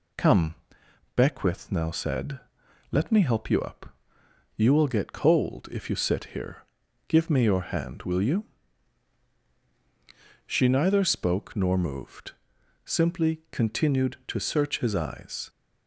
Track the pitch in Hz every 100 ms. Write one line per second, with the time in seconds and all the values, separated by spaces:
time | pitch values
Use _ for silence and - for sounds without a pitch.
0 | _ - 170 107 80 - _ - _ _
1 | _ - 139 - 92 85 - 85 80 -
2 | 78 69 95 135 _ _ _ _ _ 127
3 | - 214 143 117 - 104 - - - _
4 | _ _ _ _ _ - 113 147 147 117
5 | - - 147 170 92 - - - - -
6 | - 76 - 67 50 - _ _ _ _
7 | _ 160 160 139 113 92 - 85 64 -
8 | - 90 107 190 - _ _ _ _ _
9 | _ _ _ _ _ _ _ _ _ _
10 | _ - - _ _ - 127 131 170 202
11 | 190 - 87 92 - 101 92 92 85 67
12 | 57 - - - _ _ _ _ - -
13 | 165 170 160 160 _ - 113 - 151 135
14 | 131 - - 104 - 156 147 - 120 101
15 | 76 - - - - _ _ _